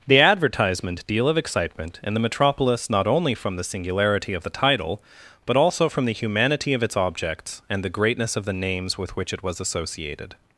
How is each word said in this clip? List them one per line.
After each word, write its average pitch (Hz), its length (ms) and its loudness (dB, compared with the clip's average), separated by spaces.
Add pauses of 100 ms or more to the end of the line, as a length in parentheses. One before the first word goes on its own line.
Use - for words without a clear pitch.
The 135 120 8
advertisement 113 840 2
deal 113 240 0
of 160 80 0
excitement 87 640 -4
in 104 120 -4
the 110 40 2
metropolis, 123 720 0
not 98 160 2
only 139 300 2
from 95 200 -4
the 90 80 -4
singularity 98 720 0
of 85 120 -6
the 98 60 -6
title, 104 520 0 (440)
but 123 120 2
also 165 320 4
from 139 160 0
the 113 80 0
humanity 120 600 0
of 120 100 0
its 110 120 -2
objects 87 720 -2
and 98 140 -2
the 95 60 -2
greatness 110 480 0
of 101 80 -4
the 104 80 -2
names 92 440 -4
with 95 200 -6
which 95 160 -4
it 92 100 -8
was 90 160 -4
associated. 82 760 -6 (220)